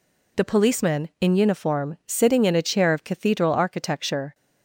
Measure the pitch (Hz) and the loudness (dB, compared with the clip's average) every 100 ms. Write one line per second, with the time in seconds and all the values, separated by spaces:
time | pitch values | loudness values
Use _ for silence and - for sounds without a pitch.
0 | _ _ _ - 190 214 220 254 180 147 | _ _ _ -4 0 2 2 2 -2 -2
1 | 160 _ 180 185 214 185 160 147 143 165 | -6 _ 0 2 2 0 -2 -2 -4 -10
2 | - - 233 254 202 170 165 202 175 156 | -10 0 2 4 2 2 0 0 0 0
3 | - 185 208 208 165 147 180 175 - 147 | -4 -4 -2 0 0 0 -2 -4 -6 -6
4 | - 143 139 _ _ _ | -4 -6 -6 _ _ _